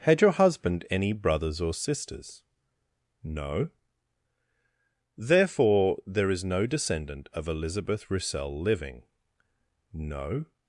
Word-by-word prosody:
"Had 160 0 +6
your 210 -1 +8
husband 155 - +3
any 100 +3 0
brothers 80 -5 -1
or 80 -1 -2
sisters?" 145 0 -6 0.8
"No." 75 -2 -4 1.5
"Therefore 110 - +4
there 95 0 +1
is 95 -1 -2
no 95 +2 0
descendant 75 - -3
of 80 -1 -7
Elizabeth 80 +6 -4
Roussel 70 -7 -4
living?" 70 - -2 0.9
"No." 75 - -7
95 Hz, 100 wpm, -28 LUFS, 80-110 Hz, 1.5 s, your